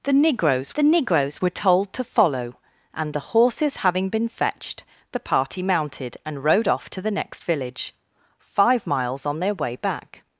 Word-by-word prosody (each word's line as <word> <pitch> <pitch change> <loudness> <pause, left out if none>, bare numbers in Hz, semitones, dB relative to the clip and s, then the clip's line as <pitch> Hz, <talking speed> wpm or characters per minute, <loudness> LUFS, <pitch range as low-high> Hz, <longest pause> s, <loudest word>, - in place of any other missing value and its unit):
The 280 - +1
negroes 175 - +3
the 300 - +1
negroes 185 - +3
were 180 - +2
told 190 +1 +2
to 255 - -3
follow; 125 - +1 0.4
and 155 -1 -4
the 150 - -1
horses 245 - +2
having 185 0 +1
been 225 +2 0
fetched - - -4 0.3
the - - -3
party 185 - 0
mounted 150 -9 -2
and 145 -3 -6
rode 195 +8 +4
off - - 0
to 190 - -6
the 215 - -2
next 205 - -5
village, 130 -7 -3 0.4
five 235 +3 +2
miles 135 -1 -1
on 145 +2 -2
their 200 +3 0
way 125 -10 -3
back. - - -5
180 Hz, 175 wpm, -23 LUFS, 145-220 Hz, 0.4 s, rode